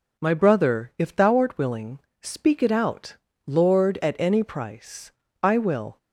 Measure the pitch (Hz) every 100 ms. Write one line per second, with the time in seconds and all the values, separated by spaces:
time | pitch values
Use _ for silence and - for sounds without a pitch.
0 | _ _ 160 160 202 214 147 113 120 -
1 | 170 - 196 247 254 - 135 113 110 139
2 | _ _ - - 311 294 240 214 202 -
3 | - - _ _ - 147 180 190 190 185
4 | 156 - 175 214 214 - 110 110 - -
5 | - _ _ _ 185 233 214 131 107 -
6 | _